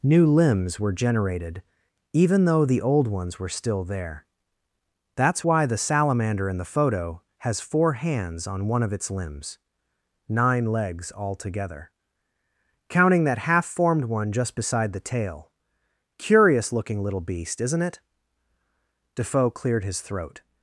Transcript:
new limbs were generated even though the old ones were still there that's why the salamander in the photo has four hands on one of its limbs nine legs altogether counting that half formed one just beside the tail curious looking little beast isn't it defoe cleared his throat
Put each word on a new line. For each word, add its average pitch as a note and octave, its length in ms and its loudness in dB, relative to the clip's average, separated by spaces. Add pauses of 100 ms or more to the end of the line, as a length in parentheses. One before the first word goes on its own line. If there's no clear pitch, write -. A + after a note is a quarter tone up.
new D#3+ 220 6
limbs C#3 540 4
were G#2 140 0
generated F#2 680 -2 (520)
even F#3 300 4
though D#3+ 220 4
the B2+ 160 2
old C#3 260 2
ones F#2 320 -4
were F#2 80 -6
still F#2+ 380 -4
there F2 400 -8 (920)
that's D3 300 0
why D#3+ 240 4
the A#2 100 -2
salamander A#2 720 0
in F#2 80 -2
the F2+ 80 -6
photo F#2 560 -2 (180)
has A#2 220 -4
four D#3+ 320 0
hands A2 540 -4
on G2 200 -4
one A#2 160 0
of G#2 100 -2
its - 180 -8
limbs D#2 480 -10 (720)
nine A#2+ 360 0
legs G2 440 -4
altogether G2 760 -8 (1000)
counting F3+ 360 4
that B2+ 160 2
half E3+ 260 0
formed E3+ 400 0
one G#2+ 260 -2
just A#2 240 -2
beside A2+ 380 -2
the G2 60 -8
tail F#2 520 -6 (680)
curious F#3+ 520 4
looking G#2+ 320 -4
little G2 180 -4
beast E2+ 380 -8
isn't C#3 220 -2
it F3 180 -6 (1160)
defoe B2+ 340 0
cleared A#2 340 -2
his F#2+ 180 -6
throat F2 400 -10 (220)